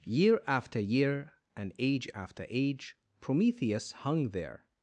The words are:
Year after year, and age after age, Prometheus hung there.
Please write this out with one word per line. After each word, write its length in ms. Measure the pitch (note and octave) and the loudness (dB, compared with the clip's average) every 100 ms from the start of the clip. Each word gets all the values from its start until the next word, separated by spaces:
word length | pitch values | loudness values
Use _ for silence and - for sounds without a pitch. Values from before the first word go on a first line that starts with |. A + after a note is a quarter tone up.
Year 380 | - A#2+ G#3 A3+ - | 0 4 4 4 2
after 320 | C3 - A#2+ | -2 0 -2
year, 540 | G2+ B2+ C#3 C#3 C#3+ _ _ - | 2 2 2 0 -6 _ _ -10
and 160 | G2+ - | -8 -2
age 300 | C3 C#3 - | 0 0 -2
after 320 | G#2 F#2 - F#2 | -8 -10 -10 -4
age, 480 | A#2+ C#3 C3+ - - _ _ | 0 0 -2 -10 -18 _ _
Prometheus 720 | - C#3 A#3 A#3+ A2+ G#2+ - | -2 2 2 2 0 0 -4
hung 380 | - C3+ D#3+ B2 | -6 -2 0 0
there. 360 | F#2 D2+ A1 _ _ | -2 -6 -10 _ _